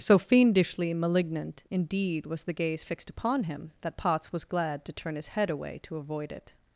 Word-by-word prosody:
So 205 - +9
fiendishly 190 -7 +5
malignant, 165 -4 0
indeed, 180 -3 -1
was 165 0 -6
the 175 - -4
gaze 160 0 -1
fixed 170 - -6
upon 245 +3 0
him, 155 -1 -8
that 165 - -6
Potts 160 -2 0
was 170 - -3
glad 160 -5 -2
to - - -7
turn 160 -2 -6
his 150 0 -7
head 210 -4 0
away 145 - -6
to 160 - -8
avoid 150 0 -6
it. - - -13
165 Hz, 195 wpm, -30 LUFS, 155-185 Hz, -, So